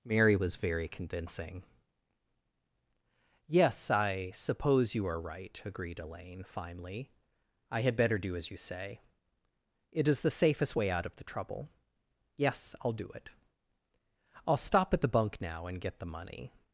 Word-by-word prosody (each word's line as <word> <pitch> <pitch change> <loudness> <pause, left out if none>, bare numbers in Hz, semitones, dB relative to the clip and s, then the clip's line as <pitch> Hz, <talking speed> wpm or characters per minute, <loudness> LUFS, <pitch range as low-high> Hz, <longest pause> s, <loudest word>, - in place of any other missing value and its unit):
Mary 110 -2 +5
was 95 -2 0
very 85 -4 -3
convincing. 85 +1 -6 1.8
"Yes, 165 -6 +5
I 95 -3 0
suppose 130 0 +2
you 105 -3 -1
are 80 -2 -4
right," 85 +3 -12
agreed 90 -4 -9
Elaine, 90 +3 -13
finally. 90 +5 -11 0.6
"I 115 - -2
had 125 -1 +1
better 115 -2 +3
do 95 -2 -6
as 85 0 -5
you - - -13
say. 95 +2 -4 0.9
It 155 -2 -1
is 150 -3 +4
the 160 - +2
safest 150 -4 +4
way 100 - 0
out 90 -1 -2
of - - -11
the - - -16
trouble. - - -9 0.7
Yes, - - +2
I'll 120 - -2
do 110 -2 -9
it. - - -16 1.2
I'll - - +4
stop 190 -1 +4
at 180 - +3
the - - +3
bunk 110 -3 0
now 80 +1 -8
and 90 0 -9
get - - -7
the - - -10
money." 85 0 -12
95 Hz, 155 wpm, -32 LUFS, 85-115 Hz, 1.8 s, Mary